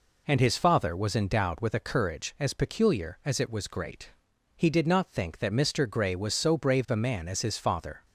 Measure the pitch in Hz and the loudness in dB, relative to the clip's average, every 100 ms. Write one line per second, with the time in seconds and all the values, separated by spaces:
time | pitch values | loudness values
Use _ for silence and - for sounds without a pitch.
0 | _ _ - 139 127 - 175 165 85 87 | _ _ 0 2 4 4 4 4 2 -2
1 | 107 113 98 113 92 82 113 117 - 135 | -2 0 2 2 0 -2 -2 -2 -2 0
2 | 92 78 - - 139 - 143 - 220 120 | 0 -4 -12 -6 -6 -2 -4 2 2 2
3 | 80 90 147 127 131 110 - 98 73 - | -4 -8 -4 -2 -2 -4 -6 -8 -8 -10
4 | - _ _ _ _ _ 170 165 151 185 | -20 _ _ _ _ _ 2 4 2 2
5 | - - 85 - 107 113 147 - 123 117 | 0 -4 -6 -4 -2 0 0 0 -2 0
6 | 98 90 104 - 160 160 139 131 123 110 | 0 0 -2 0 2 2 2 2 2 0
7 | 123 104 82 95 110 - - 87 76 - | 0 -2 -4 -4 -4 -2 0 -2 -6 -14
8 | _ | _